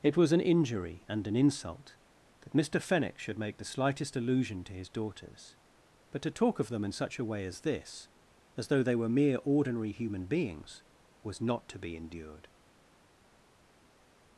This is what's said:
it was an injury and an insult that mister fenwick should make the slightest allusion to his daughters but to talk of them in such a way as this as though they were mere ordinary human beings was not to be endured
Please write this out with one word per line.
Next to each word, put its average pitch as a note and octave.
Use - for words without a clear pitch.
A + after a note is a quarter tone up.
it D3
was E3
an F3
injury A#2
and G2+
an G#2
insult C3
that -
mister D3+
fenwick D3+
should G#2
make G#2+
the -
slightest C#3
allusion A#2+
to G2
his F#2
daughters -
but -
to D#3
talk A3+
of -
them A2
in G2+
such -
a B2+
way G#2
as F2+
this -
as -
though C#3
they B2
were A2+
mere C3+
ordinary C3
human G2+
beings G2+
was G2
not A#2
to -
be F2
endured D#2+